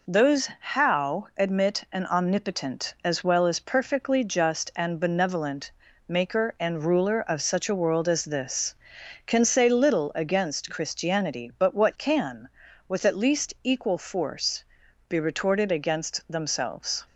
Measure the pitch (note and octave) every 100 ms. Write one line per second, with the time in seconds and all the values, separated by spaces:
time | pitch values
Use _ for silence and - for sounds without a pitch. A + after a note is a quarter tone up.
0 | - F#3 C4+ D4 - - - B3+ C#4+ D3+
1 | C#3 E3+ G3+ - G3 F#3+ G3 - - F#3+
2 | E3 F3+ F3+ G3+ G3+ - C#3 - - -
3 | F3 E3+ F3+ F3 F3 E3 - C4 B3 C#4
4 | - C4 G#3+ - D#3+ D#3+ - - E3+ E3
5 | F3 E3+ F#3 F3+ D3 C#3 - _ _ _
6 | - F3 F#3 A3 A3+ - E3+ E3 D#3 F3
7 | F#3+ A3 - D#3 - F#3 - G3 E3 D#3+
8 | E3 D#3+ D#3 D3 C3 - - - - -
9 | - - - A3+ A#3 - A#3+ A#3+ C#4+ G3+
10 | D3 D3+ D#3 F#3+ F3 - - - D3+ -
11 | E3 G3+ F3+ B2 A#2+ - F#3 G3+ G#3+ -
12 | C4+ D4+ D3 A#2+ B2 _ - - _ -
13 | G#3 F#3 B3 D4 - - B3+ C4 A3+ F3
14 | - F#3+ D3 - - - _ _ _ _
15 | _ E3+ D#3 - G3 G3 G#3 E3 D#3+ D#3+
16 | D#3 - - E3 D3+ - A#2+ - - -
17 | -